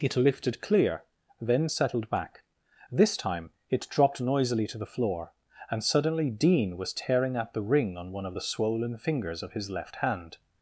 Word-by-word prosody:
It 135 -3 0
lifted 130 -1 +2
clear, 210 0 +3 0.4
then 130 +7 +2
settled 120 -6 0
back. - - -4 0.5
This - - +5
time 85 -2 -4 0.2
it - - -1
dropped 140 -2 +4
noisily 125 -4 +2
to - - -8
the 105 - -6
floor. 95 -9 -3 0.4
And 110 -2 -3
suddenly 155 +2 +3
Dean 110 - +3
was 95 - -4
tearing 130 0 +1
at 115 0 -3
the 110 - -2
ring 105 -5 +2
on 90 +1 -10
one 100 0 -6
of 95 +1 -8
the - - -5
swollen 115 +1 -1
fingers 110 - -3
of - - -9
his 105 -3 -5
left 90 -3 -7
hand. 85 -2 -3
115 Hz, 180 wpm, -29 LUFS, 100-135 Hz, 0.5 s, This